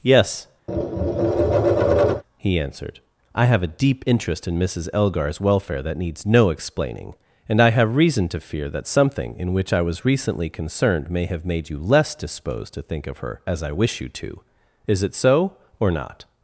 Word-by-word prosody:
"Yes," - - +5 1.9
he 90 -4 0
answered. 70 -2 -9 0.3
"I 120 +1 +4
have 115 -7 +4
a 85 -2 -6
deep 135 -1 +1
interest 105 -11 0
in 85 -1 -2
Missus 90 -2 -2
Elgar's 95 -7 0
welfare 100 -8 +1
that 80 +1 -5
needs 85 -2 -6
no 110 -2 +6
explaining 75 - -6 0.3
and 115 +1 +5
I 115 - +8
have 115 0 +3
reason 150 - +4
to 85 - -5
fear 75 -3 -7
that - - -5
something 140 0 +2
in 90 0 -4
which 95 0 -1
I 90 - +3
was 85 +4 -3
recently 130 -11 0
concerned 80 +1 -1
may 90 0 -2
have 85 -3 -6
made 80 -2 -4
you 75 - -7
less 150 - +3
disposed - - -7
to - - -8
think - - -8
of - - -9
her - - -9
as - - -3
I 75 - -5
wish 110 +10 -1
you 65 - -8
to. - - -11 0.5
Is 100 -2 +1
it 100 - -1
so 160 +9 +4 0.3
or 100 -5 +2
not?" 75 -6 -6
95 Hz, 185 wpm, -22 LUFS, 85-120 Hz, 1.9 s, I